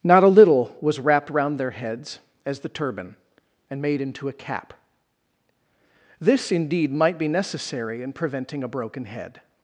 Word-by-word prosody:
Not 180 +2 +8
a - - +9
little 195 - +8
was 150 -1 -1
wrapped 145 +1 +2
round 145 -1 -1
their 130 -1 -3
heads 115 +3 -9 0.3
as 140 0 -6
the - - -9
turban, 105 - -7 0.5
and 135 0 -9
made 145 -1 -1
into 135 +1 -7
a 135 - -6
cap. - - -10 1.5
This, 245 +1 +2
indeed, 165 -3 0
might 160 +4 +1
be 160 - -2
necessary 150 - -4
in 135 +2 -9
preventing 140 -2 -6
a - - -5
broken 125 +2 -8
head. - - -14
145 Hz, 160 wpm, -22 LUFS, 130-160 Hz, 1.5 s, a